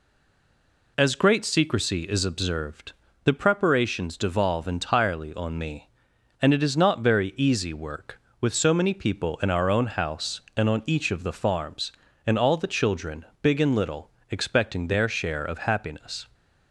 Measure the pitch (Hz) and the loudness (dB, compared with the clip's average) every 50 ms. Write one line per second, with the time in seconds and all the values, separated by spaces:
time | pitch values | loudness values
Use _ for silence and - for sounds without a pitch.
0 | _ _ _ _ _ _ _ _ _ _ _ _ _ _ _ _ _ _ _ - | _ _ _ _ _ _ _ _ _ _ _ _ _ _ _ _ _ _ _ 2
1 | 139 135 127 - - 196 226 214 214 - - 165 156 - - 101 - - 101 87 | 2 2 4 4 4 4 4 4 0 0 2 2 2 2 0 -2 0 -2 -2 -4
2 | 82 98 104 95 90 95 82 - 95 90 85 80 76 73 - - - - - _ | -2 -2 -2 0 0 -2 -2 -2 -2 -2 -2 -2 -4 -6 -10 -14 -20 -20 -20 _
3 | _ _ _ _ _ 143 135 - - 202 202 202 196 170 143 123 123 110 - - | _ _ _ _ _ 0 0 2 2 0 2 2 2 2 4 2 2 0 -2 -6
4 | 92 82 82 - - 92 85 107 98 92 85 82 80 92 90 87 - - - 123 | -6 -6 -4 -2 -4 0 2 2 2 2 0 -2 -2 -4 -4 -4 -2 0 2 2
5 | 113 101 85 80 78 78 76 - 87 82 80 82 82 78 73 - - _ _ _ | 2 2 -2 -4 -8 -10 -8 -8 -6 -6 -4 -4 -6 -6 -8 -10 -16 _ _ _
6 | _ _ _ _ _ _ _ _ - 135 147 143 147 143 131 151 175 196 - - | _ _ _ _ _ _ _ _ 4 4 4 4 2 0 2 2 2 2 2 2
7 | 113 120 113 104 95 95 - - 139 139 127 104 90 85 78 76 78 76 73 - | 2 2 4 4 2 -2 -2 0 2 2 2 0 -2 -6 -8 -8 -10 -10 -10 -12
8 | - - - _ _ _ _ _ - 117 - - - 160 165 170 180 196 190 196 | -14 -18 -20 _ _ _ _ _ -2 -2 0 2 2 4 4 4 2 0 -2 0
9 | - 113 92 - 87 82 80 - - 101 90 87 90 92 101 113 123 113 - - | -2 -2 -2 0 -2 -4 -2 0 0 2 2 2 2 4 2 2 0 0 -2 -4
10 | 85 78 78 80 - - - - _ - _ - 110 110 110 113 - - 160 151 | -4 -4 -4 -8 -8 -8 -8 -10 _ -8 _ 0 2 2 2 0 0 -2 -2 -2
11 | - - 101 82 87 90 - - - 107 95 82 76 73 - - - - _ _ | 0 -2 -4 -2 -4 -8 -6 -2 -2 0 0 0 -4 -8 -8 -10 -10 -10 _ _
12 | _ _ _ _ _ 117 110 104 120 135 165 165 - - - - 135 110 95 85 | _ _ _ _ _ 0 2 4 4 4 2 2 -2 -4 -2 0 0 0 0 -2
13 | - 82 76 78 - - _ _ - 151 147 139 156 147 127 110 95 78 76 73 | -4 -8 -10 -10 -14 -18 _ _ 0 0 2 4 2 2 2 2 0 0 -4 -10
14 | - _ _ _ _ _ 107 95 - - - 123 110 - - 90 87 85 95 101 | -12 _ _ _ _ _ -8 -8 -8 0 0 0 0 0 -4 -6 -2 0 0 0
15 | 110 113 - - - 85 78 73 73 82 85 - - - 110 104 - - 78 - | 0 0 -2 -4 -4 -4 -4 -4 -6 -6 -8 -6 -2 -2 -2 -2 -4 -10 -12 -12
16 | - - - - - _ _ _ _ _ _ _ _ _ | -14 -14 -14 -14 -14 _ _ _ _ _ _ _ _ _